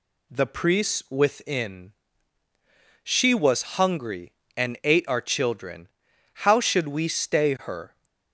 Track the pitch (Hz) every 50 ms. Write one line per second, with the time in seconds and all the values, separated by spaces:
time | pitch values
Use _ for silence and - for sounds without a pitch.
0 | _ _ _ _ _ _ 123 127 139 127 - - - 170 180 202 214 - - -
1 | - _ 135 135 143 139 - - - - 147 127 117 101 95 92 90 98 _ _
2 | _ _ _ _ _ _ _ _ _ _ _ _ _ _ _ _ _ _ _ _
3 | _ - - - - 254 247 214 151 135 123 - - - - - 190 185 180 151
4 | 120 113 98 87 87 - _ _ _ _ _ 120 123 123 120 - - 147 160 175
5 | 175 - 131 120 - - - - 135 120 117 101 - 90 85 87 85 _ _ _
6 | _ _ _ _ _ _ _ - - 202 214 240 226 - - 190 160 147 143 156
7 | 160 160 - - - - - 156 151 147 135 123 - - 92 85 85 - _ _
8 | _ _ _ _ _ _